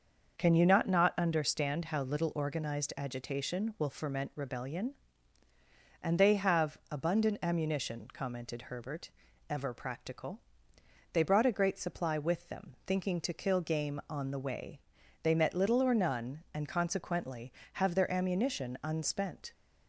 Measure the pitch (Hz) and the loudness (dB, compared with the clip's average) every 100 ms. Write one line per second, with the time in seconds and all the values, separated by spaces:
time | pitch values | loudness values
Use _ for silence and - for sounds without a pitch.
0 | _ _ _ - 170 165 175 196 - 180 | _ _ _ 2 6 8 8 6 6 4
1 | 170 - 170 156 147 - 143 151 151 151 | 4 2 0 2 0 0 -2 -2 -2 -4
2 | 131 147 160 151 143 160 156 147 147 - | -2 0 0 0 -2 -2 -2 -2 -4 -4
3 | 143 131 - 139 - 180 220 - 147 - | -6 -6 -4 -4 -2 -2 -2 -2 -4 -2
4 | 147 135 135 - 135 123 131 160 240 285 | -4 -2 -4 -6 -6 -4 -4 -4 -4 -8
5 | _ _ _ _ _ _ _ - _ _ | _ _ _ _ _ _ _ -20 _ _
6 | 165 170 202 208 196 170 156 - _ 143 | -2 6 6 6 4 2 2 -4 _ -4
7 | 160 208 220 202 175 170 156 147 - 117 | 0 2 0 0 -2 0 0 -2 -4 -8
8 | 131 - 131 120 120 117 - 123 117 165 | -12 -8 -6 -6 -8 -10 -8 -10 -8 -10
9 | - _ _ _ - 147 131 120 131 120 | -12 _ _ _ -6 -4 -4 -4 -8 -8
10 | - - 135 208 _ - _ - - - | -10 -10 -10 -10 _ -20 _ -20 -20 -20
11 | _ 170 156 196 247 208 196 - - - | _ 0 4 4 4 2 0 0 -8 -4
12 | 165 156 151 175 - - - - - 190 | -2 0 0 -2 -4 -12 -12 -18 -2 -2
13 | 190 175 - - 196 185 165 156 147 143 | 0 -2 -4 -4 0 0 0 -2 -2 -6
14 | - 147 135 139 131 120 - - _ _ | -6 -6 -4 -4 -4 -6 -8 -14 _ _
15 | - _ 160 160 156 180 196 240 262 233 | -20 _ 2 4 4 4 2 4 4 4
16 | 170 123 117 151 - 151 147 175 175 180 | 2 0 -4 -10 -8 -6 -2 0 0 -2
17 | - 175 - 123 127 - - - 190 170 | -2 -4 -4 -10 -12 -16 -16 -2 0 2
18 | - 185 185 180 262 - 123 127 156 156 | 0 0 0 0 0 -2 -6 -4 -4 -2
19 | 156 - 196 - - _ _ _ | -2 -2 -4 -6 -16 _ _ _